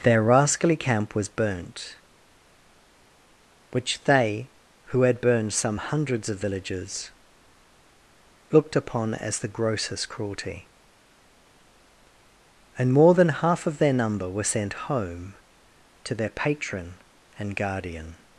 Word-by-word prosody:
Their 115 -3 +6
rascally 145 - +5
camp 110 -7 -1
was 105 -2 -2
burnt, 105 -5 -5 1.7
which 125 0 -3
they 125 -3 +3 0.4
who 130 -1 +1
had 125 -1 +3
burned 115 -4 +2
some 110 0 0
hundreds 125 -4 -3
of 100 -4 -5
villages 95 -1 -6 1.4
looked 155 -1 +4
upon 115 -5 -3
as 105 -1 -4
the 120 - -6
grossest 110 -1 -3
cruelty, 100 -2 -9 2.1
and 125 0 +2
more 160 +5 +9
than 180 -2 +6
half 165 +3 0
of 155 -4 -3
their 145 -4 +4
number 105 -7 -1
were 105 +2 -4
sent 105 +2 -2
home 95 - -5 0.7
to - - -4
their 110 -2 -3
patron 100 - -4 0.4
and 100 -2 -8
guardian. 90 -5 -6
110 Hz, 115 wpm, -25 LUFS, 100-130 Hz, 2.1 s, more